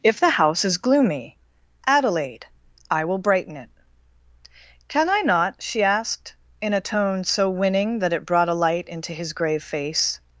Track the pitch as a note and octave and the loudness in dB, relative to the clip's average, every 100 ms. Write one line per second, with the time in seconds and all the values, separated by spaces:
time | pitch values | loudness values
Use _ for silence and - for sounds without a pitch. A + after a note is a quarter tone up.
0 | A3+ A3 F4 - D#3 E3 G3 F3 B3 C#4+ | 2 4 2 4 2 2 -2 -2 2 4
1 | A#3+ C#3+ A#2+ _ _ _ _ _ - C#4+ | 4 0 -8 _ _ _ _ _ 2 2
2 | C4 E3+ C3+ A2+ - _ _ _ _ D#3 | 2 -2 -4 -10 -20 _ _ _ _ -2
3 | D#3+ F#3+ G3 F#3+ - D3+ A#2+ _ _ _ | 0 -2 2 0 0 -14 -16 _ _ _
4 | _ _ _ _ - - - _ _ C#4+ | _ _ _ _ -20 -20 -20 _ _ 0
5 | E4 G4+ E4+ F3 F3+ - - A3+ G3 G#3 | 2 0 2 2 0 -4 -6 0 2 2
6 | A3+ - - _ _ _ G#3+ G3+ - G#3 | -2 -10 -12 _ _ _ -2 -2 -2 -2
7 | G3+ F#3+ F3+ - G3 F#3 F#3+ F#3+ G#3 A#3 | 0 -2 -4 0 0 0 0 0 -2 -2
8 | F3+ E3+ - F3 F3 E3+ E3 E3+ - E3 | -2 -2 0 2 2 2 0 0 -6 -12
9 | D#3+ D#3 D#3 - E3 D#3 - D3+ C#3+ D#3+ | -10 -10 -10 -4 -2 -2 -4 -6 -4 -2
10 | - - _ _ | -4 -6 _ _